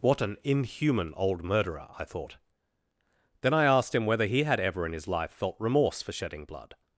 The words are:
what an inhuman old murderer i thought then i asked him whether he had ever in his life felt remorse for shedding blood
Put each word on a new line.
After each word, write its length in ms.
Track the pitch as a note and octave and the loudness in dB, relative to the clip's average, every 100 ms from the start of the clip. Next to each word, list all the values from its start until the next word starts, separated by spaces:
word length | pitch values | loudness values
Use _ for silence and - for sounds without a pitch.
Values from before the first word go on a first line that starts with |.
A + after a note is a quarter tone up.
what 180 | A#2+ C#3 | 2 2
an 180 | G2+ G#2 | -2 -4
inhuman 680 | C#3 C#3 B2 - D3+ A#2 E2 | -2 0 -2 -2 0 0 -2
old 280 | D#2+ G2 F2+ | -2 -2 -2
murderer 440 | F2 G#2+ F#2+ D2+ - - | 0 0 0 -6 -12 -12
i 60 | |
thought 320 | E2 E2 C#2 - _ _ _ _ _ _ _ _ _ _ | -10 -8 -10 -16 _ _ _ _ _ _ _ _ _ _
then 120 | B2+ | 2
i 120 | D#3 | 4
asked 320 | D3 C3 - B2 | 6 6 4 0
him 100 | G#2+ | 2
whether 200 | A2+ G#2 | 2 2
he 180 | B2+ | 2
had 160 | D3+ B2 | 2 2
ever 260 | F#2+ F2+ E2 | 0 -2 -4
in 60 | |
his 160 | D#2+ D#2 | -4 -4
life 240 | F2 D#2+ | -2 -4
felt 240 | - F#2+ - | -4 -6 -4
remorse 440 | A2 C#3 A#2+ - | 0 2 2 -2
for 100 | - | -10
shedding 320 | - F2 D#2 | -8 -8 -10
blood 320 | D2+ D2+ A1 - _ | -14 -16 -16 -20 _